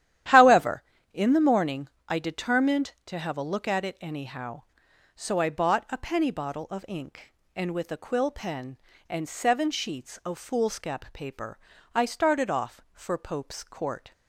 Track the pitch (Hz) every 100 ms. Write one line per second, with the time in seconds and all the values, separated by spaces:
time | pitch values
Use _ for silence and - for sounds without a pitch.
0 | _ _ - 269 254 202 - - _ _
1 | _ - 208 311 294 226 160 135 143 _
2 | - 165 160 156 - 247 277 285 269 _
3 | - 180 165 147 143 202 214 190 190 -
4 | 170 151 131 135 123 131 _ _ _ _
5 | _ _ - 185 160 151 170 208 - 262
6 | - 339 302 151 143 147 165 190 - 175
7 | 139 - - _ _ 185 180 175 165 156
8 | - 247 277 285 202 139 131 135 _ _
9 | _ 165 156 - 240 240 311 - - 139
10 | - - 180 170 - 247 226 - 165 135
11 | - - 139 - 113 - _ - _ 233
12 | 240 - 320 294 226 139 117 - _ -
13 | - 175 - 151 - - - - 147 120
14 | - _